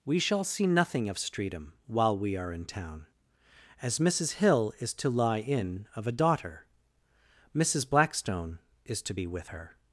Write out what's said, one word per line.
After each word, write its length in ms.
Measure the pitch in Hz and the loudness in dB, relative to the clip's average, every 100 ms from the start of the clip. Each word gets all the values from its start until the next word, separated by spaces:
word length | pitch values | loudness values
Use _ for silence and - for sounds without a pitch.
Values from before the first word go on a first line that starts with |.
We 140 | 135 170 | 0 0
shall 260 | - 202 | 2 0
see 220 | 190 - | -2 0
nothing 440 | 190 175 170 135 104 | 4 4 4 0 -2
of 100 | 95 | -4
Streatham 540 | - - 98 85 76 _ - | -6 -4 -6 -6 -12 _ -4
while 300 | 113 113 101 | 4 4 4
we 200 | 104 95 | -2 -2
are 160 | 90 | -4
in 120 | 85 85 | -6 -8
town, 400 | 104 85 78 78 _ _ _ _ - - - | -8 -10 -12 -16 _ _ _ _ -20 -20 -10
as 160 | 127 117 | -6 0
Missus 340 | 165 175 156 | 2 2 -4
Hill 400 | - 208 135 107 - | 4 6 6 2 -4
is 140 | 120 | -8
to 140 | - 139 | -2 0
lie 320 | 120 117 110 | 2 2 2
in 460 | 113 139 92 92 104 | 0 -2 -2 -6 -10
of 140 | - 110 | -6 -6
a 60 | |
daughter. 540 | 120 165 160 90 80 - _ _ _ _ _ _ _ _ | 2 2 2 -4 -14 -20 _ _ _ _ _ _ _ _
Missus 320 | 147 160 151 | 0 0 0
Blackstone 760 | 127 143 156 - - 90 82 85 _ _ | 4 4 4 0 -4 -4 -4 -10 _ _
is 180 | - - | -8 -6
to 120 | - | -4
be 140 | 95 87 | -4 -4
with 220 | 87 - | -6 -8
her. 300 | 87 82 - _ | -14 -14 -20 _